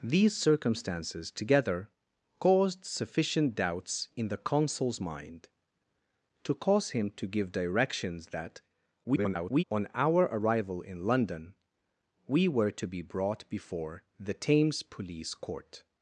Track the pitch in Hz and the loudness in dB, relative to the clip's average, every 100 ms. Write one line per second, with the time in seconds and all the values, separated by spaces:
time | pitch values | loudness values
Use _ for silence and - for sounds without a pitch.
0 | 113 170 214 - 156 151 120 110 - 85 | 2 4 4 4 4 4 2 0 -2 -4
1 | 82 85 80 - 107 143 123 90 104 _ | -6 -10 -10 -8 2 4 4 -4 -6 _
2 | _ _ _ _ 180 190 196 185 - - | _ _ _ _ 4 6 4 -2 -10 -6
3 | 107 - 156 160 147 110 90 87 - - | -2 -2 0 2 0 0 -2 -2 -6 -8
4 | - - 107 101 - 147 151 - 127 117 | -8 -6 -4 -4 0 2 2 0 -4 -2
5 | 90 73 78 85 - _ _ _ _ _ | -6 -6 -12 -18 -20 _ _ _ _ _
6 | _ _ _ _ - 139 - 208 - 123 | _ _ _ _ -4 -2 4 2 2 -2
7 | 104 - 98 104 92 95 90 98 135 - | -2 -4 -4 -2 -2 -2 0 0 0 -2
8 | 98 85 80 85 - - _ _ _ _ | -6 -8 -8 -10 -10 -14 _ _ _ _
9 | - 147 202 175 90 135 180 214 - 123 | -2 0 2 -2 0 0 0 -2 -2 0
10 | 147 170 180 110 110 113 95 90 95 90 | 2 4 2 2 2 2 0 -6 -8 -6
11 | 95 127 101 82 85 _ _ _ _ _ | 0 2 2 -4 -10 _ _ _ _ _
12 | _ _ - 143 185 127 104 - 98 92 | _ _ -2 2 2 2 0 0 -6 -6
13 | 80 95 98 107 - 101 - 87 78 87 | -6 -2 -2 -2 -8 -10 -6 -6 -6 -10
14 | _ _ 101 98 - 151 151 147 - - | _ _ -8 -6 2 4 4 0 -10 -10
15 | 92 82 80 - - 82 - - _ _ | -10 -8 -10 -10 -8 -10 -12 -20 _ _